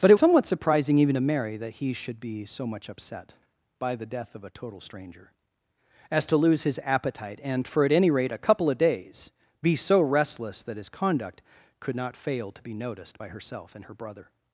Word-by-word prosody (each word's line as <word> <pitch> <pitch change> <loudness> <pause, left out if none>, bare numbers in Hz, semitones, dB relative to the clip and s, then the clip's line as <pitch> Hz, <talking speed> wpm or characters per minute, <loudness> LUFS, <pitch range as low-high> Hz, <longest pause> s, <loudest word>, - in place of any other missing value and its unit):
But 190 - +7
it 210 - +12
somewhat 320 +5 +7
surprising, 150 -5 +2
even 145 -2 +5
to 130 - 0
Mary, 130 -6 -1
that 115 0 -10
he 130 +1 -4
should 120 -2 -9
be 110 -3 -9
so 125 +5 -8
much 110 -2 -9
upset - - -14 0.4
by 125 -1 -3
the 115 -2 -10
death 115 -1 -10
of 110 - -15
a 100 - -15
total 105 -2 -13
stranger 95 -2 -17 0.8
as 155 0 +1
to 155 - +3
lose 160 0 +4
his 145 -4 -2
appetite, 130 -6 -3
and, 130 -2 -3
for 150 - +2
at 140 - +2
any 175 +4 +6
rate 130 -4 +1
a 115 - -6
couple 185 - +3
of 135 - -1
days, 165 - -1 0.3
be 165 +1 +3
so 195 +5 +4
restless 145 - 0
that 115 -3 -10
his 105 -2 -10
conduct 190 -7 -3 0.4
could 135 - -5
not 125 0 -6
fail 120 -9 -6
to - - -22
be 115 - -11
noticed 110 -2 -10
by - - -13
herself - - -13
and - - -17
her - - -17
brother. - - -14
130 Hz, 215 wpm, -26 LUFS, 110-150 Hz, 0.8 s, it